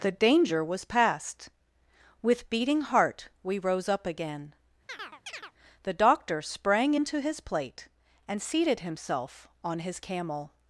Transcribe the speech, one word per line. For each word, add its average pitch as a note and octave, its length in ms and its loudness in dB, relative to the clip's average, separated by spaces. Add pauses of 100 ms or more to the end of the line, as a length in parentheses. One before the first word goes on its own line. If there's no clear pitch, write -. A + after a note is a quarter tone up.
The G3 100 0
danger G#3+ 540 4
was F3+ 180 -6
past. G#3 640 0 (720)
With A#3+ 260 0
beating C4 320 0
heart A3+ 480 2 (140)
we G3 160 -2
rose F#3 300 -2
up G3 180 -2
again. D3+ 480 -8 (1300)
The F#3+ 100 -4
Doctor G3+ 480 4
sprang A3+ 540 2
into D4 300 0
his D4+ 200 -4
plate C#3+ 480 -6 (380)
and G#3 160 -6
seated D#4+ 380 0
himself D#3+ 680 -6 (180)
on E3 140 -4
his E3+ 220 -8
camel. D#3+ 500 -6 (200)